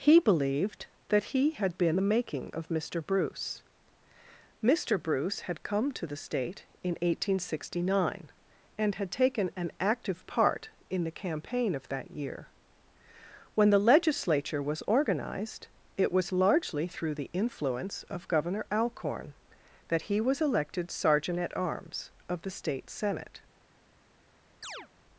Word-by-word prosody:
He 305 +3 +10
believed 175 - +2 0.2
that 210 -1 +4
he 275 +3 +2
had 190 - -2
been 170 0 +3
the 190 - +2
making 205 - 0
of 165 -1 -6
Mister 165 +1 -2
Bruce. 195 +4 -2 1.0
Mister 235 - +3
Bruce 160 +5 -1
had 175 -3 -6
come 215 +7 0
to 180 - -5
the 145 -2 -7
State 130 +9 -4 0.2
in 180 -2 -2
eighteen 185 +3 +1
sixty 175 +1 -3
nine 195 -1 +1 0.5
and 210 -1 +2
had 195 -2 -4
taken 255 -7 +2
an 175 -2 -3
active 195 -3 -1
part 445 - +2 0.2
in 185 -2 0
the 165 0 -5
campaign 190 +6 -1
of 135 -3 -7
that 135 -1 -5
year. 145 -3 -7 1.1
When 210 -1 +7
the 200 - +7
Legislature 205 - +4
was 150 +2 -3
organized 220 -3 0 0.3
it 195 - +3
was 185 0 +2
largely 185 - +3
through 160 -3 -4
the 145 -2 -6
influence 180 - -2
of 185 -3 -9
Governor 175 +6 0
Alcorn 230 +3 -2 0.5
that 165 -1 +1
he 205 0 0
was 270 +6 +2
elected 175 - 0
Sergeant 155 +3 +2
at 175 - -3
arms 175 -1 -4 0.2
of 180 -2 -3
the 195 - -5
State 140 -7 -5
Senate. 205 -2 -4
185 Hz, 140 wpm, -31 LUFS, 160-215 Hz, 1.1 s, He